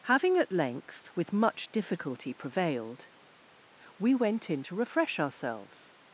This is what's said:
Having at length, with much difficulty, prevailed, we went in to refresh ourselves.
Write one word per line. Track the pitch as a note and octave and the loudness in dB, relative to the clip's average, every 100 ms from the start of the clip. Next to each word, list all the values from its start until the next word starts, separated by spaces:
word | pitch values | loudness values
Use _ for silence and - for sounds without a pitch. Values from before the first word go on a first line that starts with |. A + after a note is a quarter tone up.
Having | - C4+ F#4 F4+ | 4 4 6 4
at | C#4 | 4
length, | F#3 C3+ A#2+ - - - | 2 0 -2 -10 -18 -8
with | - E3+ | -4 0
much | G3+ A3 - - | 2 2 2 -4
difficulty, | A3+ F#3+ F3 C#3+ B2 C3+ | -4 -2 -4 -4 -6 -8
prevailed, | B2 C#3 F#3+ F3 B2+ A2+ B2 - - - - - - - - - - | -8 -4 0 0 0 -6 -12 -18 -20 -20 -20 -20 -20 -20 -20 -20 0
we | A3 | 2
went | C4 A3 A3+ - | 4 2 0 -2
in | D3 | -4
to | C3+ | -2
refresh | F3+ A#3+ D#4+ D#4+ - | -4 0 0 0 0
ourselves. | D3 - B2+ A2 G2+ - - - - | -2 -2 -6 -6 -10 -16 -18 -20 -20